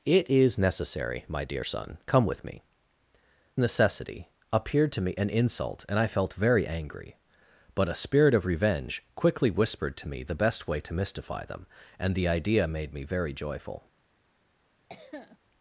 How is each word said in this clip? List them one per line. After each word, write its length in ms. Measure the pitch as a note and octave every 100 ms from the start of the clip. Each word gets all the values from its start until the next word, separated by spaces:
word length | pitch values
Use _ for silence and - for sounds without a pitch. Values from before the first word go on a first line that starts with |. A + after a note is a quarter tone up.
"It 260 | - F3+ -
is 260 | C3+ C3 -
necessary, 680 | F#2+ - E2+ - A#1+ B1 -
my 180 | D2+
dear 180 | C#2 C#2
son; 360 | - G#1+ G1+ - -
come 180 | C3
with 180 | G2+ -
me." 220 | - - _ _ _ _ _ _ _ _ _ -
Necessity 720 | A#2+ - G#2+ - - - - _ _
appeared 400 | A2 - C#3+ D3+
to 100 | -
me 140 | F2+ -
an 100 | G2+
insult, 560 | A2+ A#2+ - B1 - -
and 100 | G2+
I 80 | A2
felt 280 | G#2 F#2+
very 340 | - A2 A#2+ A#1
angry; 480 | E2 D2+ - - - _ _ _ _ _
but 140 | - F2
a 120 | E2
spirit 360 | - C#3 D3 A#2
of 100 | F2+
revenge 580 | D#2+ G#2+ D#2+ B1 - _ -
quickly 340 | E3+ - B2+
whispered 460 | F2 A2 - D2 -
to 120 | D#2
me 140 | C2+
the 160 | D2 D#2
best 300 | G#2+ - -
way 120 | D2+
to 120 | -
mystify 520 | E2 G2+ - - G1+ -
them, 200 | - - - - -
and 160 | F#2+
the 140 | F#2 F2
idea 400 | E2+ F2+ A2 E2
made 260 | D#2 D2+
me 80 | C#2+
very 320 | C#2 F2+ D#2+
joyful. 480 | C#2 D2 C#2 - - _ _ _ _ _ _ _ _ _ _ _ - - D4 - - _ _